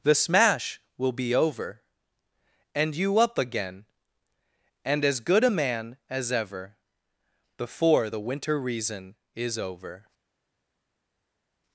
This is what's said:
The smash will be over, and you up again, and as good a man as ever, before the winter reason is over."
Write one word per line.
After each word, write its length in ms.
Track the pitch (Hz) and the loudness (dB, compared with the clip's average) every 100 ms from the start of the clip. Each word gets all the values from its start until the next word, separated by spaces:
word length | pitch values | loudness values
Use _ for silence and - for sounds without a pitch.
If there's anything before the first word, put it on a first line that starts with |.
The 120 | 143 | 4
smash 640 | 147 - 180 226 139 - - _ - | 4 4 4 4 2 -6 -12 _ -2
will 140 | 131 | -2
be 240 | 120 120 | 0 0
over, 460 | 123 160 117 90 110 _ _ _ _ _ _ _ _ _ | 2 2 -2 -10 -10 _ _ _ _ _ _ _ _ _
and 220 | 147 156 | -4 -2
you 220 | 151 196 202 | 0 2 4
up 200 | 233 - | 2 0
again, 480 | 131 113 95 95 107 _ _ _ _ _ _ _ _ _ | -2 -4 -6 -10 -20 _ _ _ _ _ _ _ _ _
and 220 | 131 147 | -2 2
as 140 | 143 127 | 2 0
good 240 | 113 196 | 2 4
a 80 | 247 | 4
man 480 | 190 135 117 113 127 _ | 2 -2 -4 -8 -16 _
as 240 | 135 120 | -6 -2
ever, 460 | 120 101 95 95 _ _ _ _ _ _ _ _ - | -2 -2 -8 -12 _ _ _ _ _ _ _ _ -10
before 520 | 120 - 165 147 110 | -10 0 4 4 2
the 120 | 107 | -4
winter 400 | 107 143 151 151 | -4 -6 -2 -2
reason 560 | 127 117 107 104 95 - _ | -2 -4 -4 -8 -12 -20 _
is 240 | - 120 110 | -8 -6 -4
over." 500 | 95 90 90 92 107 _ _ _ _ _ _ _ _ _ _ _ _ _ _ _ _ | -6 -8 -12 -14 _ _ _ _ _ _ _ _ _ _ _ _ _ _ _ _ _